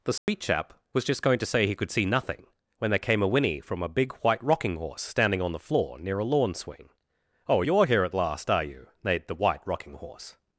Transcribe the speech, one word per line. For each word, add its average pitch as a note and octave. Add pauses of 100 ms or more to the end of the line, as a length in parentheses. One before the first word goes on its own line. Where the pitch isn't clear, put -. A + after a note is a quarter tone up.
The B2+
sweet -
chap D#2+ (200)
was B2+
just -
going B2+
to A2+
say A2
he G2+
could G2
see A2
nothing, G#2+ (320)
when A2
there G2+
came A2
a G2
whinny G#2
from F2+
a E2+
big C3
White A2+
Rocking A#2
Horse D#2+
standing G2+
on F2
the D#2+
floor F2+
near F#2+
a G#2+
lawn B2
swing. - (640)
"Oh, G2+
you're F3+
here A2+
at F2
last, E2+
are E2+
you?" C2 (160)
neighed F2
the F#2
White E2+
Rocking E2
Horse. - (240)